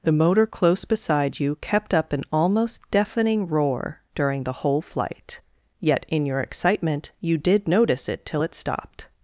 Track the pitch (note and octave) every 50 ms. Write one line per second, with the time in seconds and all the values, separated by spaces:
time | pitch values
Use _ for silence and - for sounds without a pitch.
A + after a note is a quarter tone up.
0 | - E3 D#3 D3+ D#3+ E3+ F#3 A3 A3 A3 - - F#3 E3+ F3 - - - - -
1 | - - D#3 D3 C#3+ C#3+ - - C#3 C#3+ D3 _ - - - G#3 - - - D#3+
2 | D#3+ _ D3+ C3+ - _ - D#3 E3 F#3 G3+ A3 A3+ A3+ - - - _ - G3
3 | G#3 - - A3+ A3+ A3+ A3 G#3+ G3 E3 D3+ D3+ D3 C#3+ B2+ A#2+ - - D#3 -
4 | _ _ _ - D3 C#3 C#3 C#3 B2+ B2+ B2+ - - C#3+ C#3 D3+ F3 - - C3
5 | G#2 - - - _ - - - _ _ _ _ _ _ _ _ - D#3 C#3 -
6 | - - D#3+ D#3 D3 C#3 C3+ C3+ - - - - - F3 G#3 - - D#3+ D3 C#3+
7 | - - _ _ - E3 E3 D#3 - F3 G3 G#3 G#3 E3+ E3 G#3+ A#3+ - B2+ -
8 | - - G2+ - _ - - D3 D3+ E3+ - - - - - - - _ _ -
9 | - _ _ _